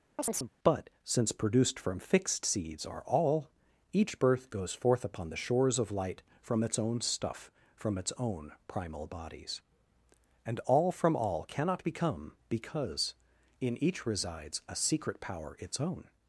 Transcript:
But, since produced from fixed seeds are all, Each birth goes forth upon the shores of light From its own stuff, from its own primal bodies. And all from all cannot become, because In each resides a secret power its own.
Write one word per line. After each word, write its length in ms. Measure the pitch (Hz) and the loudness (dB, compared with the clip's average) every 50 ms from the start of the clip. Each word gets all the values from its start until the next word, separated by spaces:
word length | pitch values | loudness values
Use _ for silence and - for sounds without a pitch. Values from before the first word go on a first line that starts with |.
| _ _ _ - - - 220 - 127 110 _ _ _ | _ _ _ -4 -2 -2 -2 -2 -4 -6 _ _ _
But, 260 | 175 147 127 - - _ _ _ | 6 6 6 -2 -10 _ _ _
since 280 | - - 127 117 - | 0 2 4 4 2
produced 480 | - - 110 107 - 127 127 - - - | 0 0 0 4 6 6 4 4 0 -4
from 200 | - 92 92 92 | -4 -4 -4 -4
fixed 460 | - - - 185 - - - - - | 0 2 2 2 4 0 -4 -2 -2
seeds 400 | - - 104 82 80 78 78 - | -2 -2 -2 -2 -4 -8 -8 -8
are 180 | 92 82 78 - | -8 -8 -10 -2
all, 440 | - 117 147 170 139 147 160 135 - _ _ _ _ _ _ _ _ - | 0 2 4 4 4 2 2 0 -6 _ _ _ _ _ _ _ _ 2
Each 240 | 190 214 - - | 2 2 2 2
birth 320 | _ - 127 127 127 - _ | _ 4 4 4 4 0 _
goes 240 | - 98 92 90 - | -4 -4 -4 -4 -6
forth 300 | - - 123 123 120 - | 2 4 4 4 4 2
upon 280 | 104 - - 87 80 | -8 -6 -6 -8 -6
the 80 | 82 | -6
shores 420 | - - - 123 123 135 131 117 123 | -8 -2 0 2 4 4 4 2 0
of 120 | 113 90 | 0 0
light 300 | 101 98 92 92 - - _ _ - _ | -2 -2 -2 -4 -4 -8 _ _ -20 _
From 220 | _ - 120 110 113 | _ 0 2 2 2
its 140 | 113 - | 2 0
own 220 | - 107 113 120 120 | 0 0 0 -2 -2
stuff, 520 | - - - - - 78 - - - - _ _ _ _ _ | -2 -2 -2 -2 -4 -6 -6 -8 -12 -20 _ _ _ _ _
from 220 | _ - 110 98 | _ -2 -2 -2
its 140 | 92 92 - - | -2 -4 -6 -4
own 340 | - 123 117 98 80 73 73 - _ _ | -2 -2 -2 -2 -4 -8 -12 -14 _ _
primal 400 | - - 104 90 82 78 76 76 | -8 -6 -6 -6 -4 -8 -8 -8
bodies. 540 | 80 - 85 82 78 - - - - - - _ _ _ _ _ _ _ _ _ _ _ _ _ _ _ _ _ | -8 -8 -10 -10 -10 -12 -12 -10 -10 -10 -12 _ _ _ _ _ _ _ _ _ _ _ _ _ _ _ _ _
And 140 | 117 120 - | -4 -4 -2
all 320 | - - 127 147 170 185 | 4 6 6 6 6 4
from 240 | - - - 165 156 | 0 4 4 4 4
all 280 | 127 113 104 87 80 85 | 4 0 0 0 -2 -4
cannot 420 | - - - 147 185 185 - - | -4 -2 0 0 0 0 -2 -4
become, 500 | 170 151 - 165 160 104 76 73 76 - _ _ _ | -6 -2 0 0 0 0 -2 -8 -12 -14 _ _ _
because 640 | 117 110 - - - 160 135 92 71 - - - - _ _ _ _ _ _ _ _ _ | -4 -4 -4 -6 -4 -4 -4 -4 -2 -2 -4 -4 -4 _ _ _ _ _ _ _ _ _
In 180 | 135 123 117 - 143 | -2 -2 0 2 0
each 220 | 180 190 - - | 0 0 0 -2
resides 560 | 120 104 92 - 92 82 80 73 76 - - _ | -2 -2 0 -2 -4 -6 -8 -10 -8 -10 -10 _
a 80 | - 98 | -8 -4
secret 440 | - - - 160 156 - - - - | -2 0 2 0 0 0 -4 -6 -6
power 380 | - - 98 82 78 69 71 - | -8 -8 -8 -6 -8 -10 -10 -10
its 200 | - 90 - - | -8 -8 -4 -2
own. 300 | 139 180 147 90 - - _ _ _ | -2 -2 -2 -6 -10 -18 _ _ _